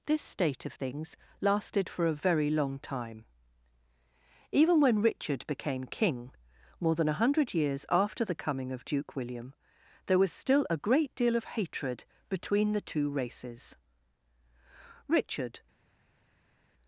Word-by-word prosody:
This 305 0 +1
state 155 -8 0
of - - -6
things 145 +4 -6 0.2
lasted 200 -1 +1
for 170 - -1
a 155 -2 0
very 155 -5 +2
long 140 -3 0
time. 115 -5 -7 1.3
Even 320 +2 +6
when 240 -7 +5
Richard 150 - 0
became 135 -3 -4
king, 130 - -1 0.5
more 165 -1 +2
than 160 -1 +1
a 150 +6 0
hundred 280 +1 +3
years 145 -4 0
after 200 +6 +2
the 180 -6 -3
coming 130 -5 -4
of 130 0 -8
Duke 145 0 -3
William, 125 0 -7 0.5
there 185 -1 +4
was 195 -3 +5
still 275 +2 +4
a 165 - +1
great 260 - +2
deal 240 -1 +2
of 235 - -3
hatred 145 - -3 0.2
between 205 +3 +1
the 210 -1 0
two 145 -1 -1
races. 125 -3 -3 1.3
Richard - - -1
160 Hz, 140 wpm, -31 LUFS, 135-210 Hz, 1.3 s, Even